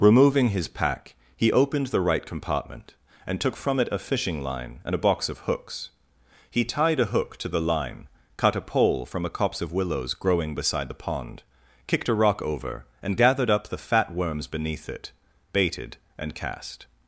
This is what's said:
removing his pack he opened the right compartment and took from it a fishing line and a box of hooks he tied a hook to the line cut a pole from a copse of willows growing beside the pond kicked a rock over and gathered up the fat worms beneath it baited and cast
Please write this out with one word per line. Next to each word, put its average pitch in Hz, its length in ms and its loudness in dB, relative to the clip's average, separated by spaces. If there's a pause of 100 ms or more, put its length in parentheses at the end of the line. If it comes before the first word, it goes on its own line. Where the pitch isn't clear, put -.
removing 127 480 8
his 95 180 -2
pack - 460 -4 (240)
he 113 140 4
opened 139 360 2
the 104 140 0
right 85 240 2
compartment 71 720 -6 (320)
and 95 120 -2
took 131 160 -2
from 135 240 -2
it 120 120 2
a 98 80 -2
fishing 90 420 -2
line 64 420 -8
and 90 120 -2
a 78 80 -4
box - 260 2
of 78 120 -8
hooks - 500 -6 (580)
he 120 160 0
tied 156 340 0
a 101 140 0
hook - 240 0
to - 100 -8
the 85 140 0
line 69 460 -2 (280)
cut 104 200 2
a 101 60 -2
pole 87 440 2
from 87 200 -4
a 87 40 -2
copse - 320 -2
of 82 100 -4
willows 80 440 -2
growing 85 400 0
beside 73 340 -4
the - 60 -10
pond 64 500 -6 (420)
kicked - 220 -2
a 120 60 2
rock 107 280 4
over 67 440 -6 (180)
and 95 140 -2
gathered 123 340 4
up 104 160 2
the 90 100 -6
fat - 360 0
worms 80 340 -2
beneath 78 400 -4
it - 240 -10 (400)
baited 78 460 0 (200)
and 78 160 -6
cast - 540 -10 (200)